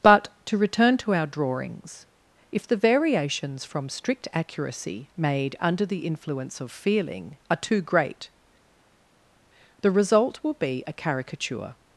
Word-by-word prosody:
But 210 -1 +9 0.2
to 215 - 0
return 230 +5 +5
to 210 -4 0
our 160 -3 +2
drawings. 140 -3 -5 0.5
If 205 -1 -3
the 240 - +2
variations 200 - +2
from 140 -3 -6
strict 255 - -3
accuracy 145 - -5
made 140 -4 -1
under 180 +4 +1
the 190 -4 -5
influence 150 -4 -6
of 125 -3 -9
feeling 165 - -2
are 170 - +4
too 210 +1 0
great, - - 0 1.5
the 200 -2 +5
result 210 +5 +4
will 310 0 0
be 130 - -3
a 155 - -7
caricature. 135 -5 -5
170 Hz, 135 wpm, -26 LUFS, 140-210 Hz, 1.5 s, But